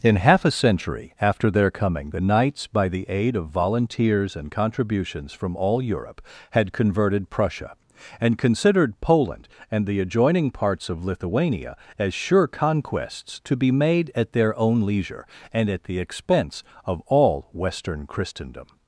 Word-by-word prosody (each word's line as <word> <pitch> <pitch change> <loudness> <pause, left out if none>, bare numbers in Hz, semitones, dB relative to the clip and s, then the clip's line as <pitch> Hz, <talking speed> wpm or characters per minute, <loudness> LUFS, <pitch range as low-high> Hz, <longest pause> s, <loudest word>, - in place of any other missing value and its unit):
In 115 -2 +6
half 185 - +6
a 160 - +6
century 120 - 0
after 105 +2 +2
their 100 -2 +4
coming 85 -8 -3
the 80 - -5
knights, 115 +9 +2
by 105 -4 +1
the 95 +1 -5
aid 105 +6 0
of 85 -7 -4
volunteers 110 +2 0
and 75 - -10
contributions 105 - -3
from 90 -3 -6
all 100 +7 +1
Europe, 110 -6 -6 0.3
had 105 -5 +2
converted 100 -3 0
Prussia, - - -3 0.5
and 115 -1 +3
considered 135 - +3
Poland 160 -5 +2 0.2
and 105 -1 -1
the 100 0 -2
adjoining 120 - +2
parts 100 -7 -2
of 90 -1 -7
Lithuania 90 - -2 0.2
as 100 -3 -1
sure 185 - +4
conquests 150 0 -3
to 140 - -1
be 130 0 +3
made 160 +5 +3
at 115 -2 -1
their 110 -2 +1
own 115 -1 +2
leisure 100 -4 -4 0.2
and 115 -2 0
at 95 -2 -4
the 90 -2 -5
expense 90 - -1 0.2
of - - -4
all - - +4
Western 75 -2 -6
Christendom. 60 -2 -9
105 Hz, 155 wpm, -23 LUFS, 95-125 Hz, 0.5 s, In